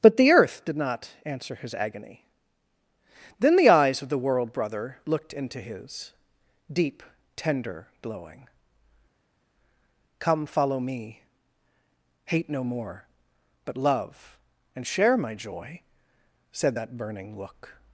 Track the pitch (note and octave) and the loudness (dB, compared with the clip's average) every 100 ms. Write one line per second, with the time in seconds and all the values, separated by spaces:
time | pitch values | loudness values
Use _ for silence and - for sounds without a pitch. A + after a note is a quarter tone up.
0 | A3+ A3 C4 E4 D#3+ - - D3+ C#3 A#2 | 8 8 6 6 4 -2 -8 -4 -4 -4
1 | - - D3+ C3+ - C3+ A#2+ F#2 G#2+ G#2+ | -10 -12 -10 -10 -10 -12 -10 -6 -6 -6
2 | A2 - _ _ _ _ _ _ _ _ | -18 -20 _ _ _ _ _ _ _ _
3 | _ - - _ C4 F4+ C#4+ E3 C#3 C3 | _ -20 -20 _ 4 8 8 8 6 0
4 | C3 C#3 C3 B2+ A#2 B2 G#2+ G#2+ B2 - | -4 -2 0 0 -2 -4 -4 -4 -8 -10
5 | - D#3 - C#3 C3 C3 G2 G2 G#2+ - | -4 -4 -4 -10 -8 -10 -12 -12 -12 -16
6 | - _ _ _ _ _ _ D3+ D3+ - | -16 _ _ _ _ _ _ -2 -2 -4
7 | - _ _ - D#3+ C#3 G2 E2 - _ | -20 _ _ -6 -2 -2 -4 -10 -16 _
8 | A#2 G#2 E2 D#2 B2+ _ _ _ _ _ | -10 -10 -12 -20 -20 _ _ _ _ _
9 | _ _ _ _ _ _ _ _ _ _ | _ _ _ _ _ _ _ _ _ _
10 | _ _ E3 D#3 D3+ - C#3 C3+ B2+ B2+ | _ _ -2 0 -2 0 0 -2 -6 -8
11 | A2 - _ _ _ _ _ _ _ _ | -12 -18 _ _ _ _ _ _ _ _
12 | _ _ - E3 - C#3+ B2 B2 G#2 F#2+ | _ _ -4 -4 -2 -4 -4 -6 -8 -12
13 | _ _ _ _ _ _ - C3 C#3+ B2+ | _ _ _ _ _ _ -10 -2 0 0
14 | F#2+ - - _ _ _ _ - B2 - | -4 -14 -20 _ _ _ _ -12 -6 2
15 | G#3+ B3+ A#2+ G#2+ G#2+ F2 A#2+ E3+ _ _ | 4 4 -2 -8 -10 -10 -12 -18 _ _
16 | _ _ _ _ _ - D3 A#2 A2+ A#2+ | _ _ _ _ _ -2 -2 -2 -8 -8
17 | G#2+ G2+ G2 G#2 G2 - - - _ | -8 -8 -12 -12 -14 -14 -20 -20 _